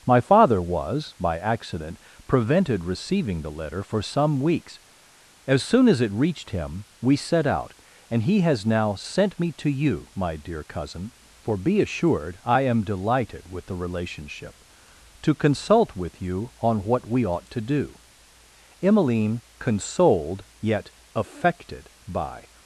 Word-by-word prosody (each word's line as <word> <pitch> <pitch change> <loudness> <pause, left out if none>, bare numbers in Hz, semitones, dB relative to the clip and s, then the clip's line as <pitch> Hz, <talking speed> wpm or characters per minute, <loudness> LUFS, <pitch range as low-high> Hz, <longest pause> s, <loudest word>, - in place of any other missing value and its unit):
My 125 -1 +7
father 200 - +7
was, 90 - -4
by 85 -3 -1
accident, 90 -5 -5 0.3
prevented 125 - +2
receiving 95 - -3
the 75 0 -9
letter 80 +5 -8
for 110 +2 -3
some 145 +6 +1
weeks: 160 +5 -1 0.7
as 135 0 +3
soon 240 - +5
as 200 - +5
it 120 -4 +1
reached 145 - -1
him, 90 -1 -7 0.2
we 130 +4 +5
set 165 +2 0
out, 135 - -1 0.3
and 115 -1 0
he 200 +3 +3
has 150 - +2
now 110 -2 +2
sent 185 - -1
me 170 -1 -1
to 150 +1 -3
you, 145 -1 -1
my 90 -4 -4
dear 75 0 -10
cousin 95 +9 -10 0.3
(for 110 - -2
be 175 - +2
assured 95 - -1
I 120 +2 +4
am 120 -4 +2
delighted 105 +1 -2
with 90 -1 -12
the 95 - -7
relationship) 90 -4 -9 0.6
to 155 - +2
consult 155 - +3
with 90 -3 -8
you 95 +6 -6
on 115 -3 +1
what 125 +4 0
we 125 +3 +1
ought 85 -5 -4
to 120 - -5
do.' 135 +4 -3 0.8
Emmeline, 120 - +3 0.2
consoled 100 -3 +1
yet 105 -3 -2 0.2
affected - - -3 0.2
by - - -7
110 Hz, 150 wpm, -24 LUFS, 90-145 Hz, 0.8 s, My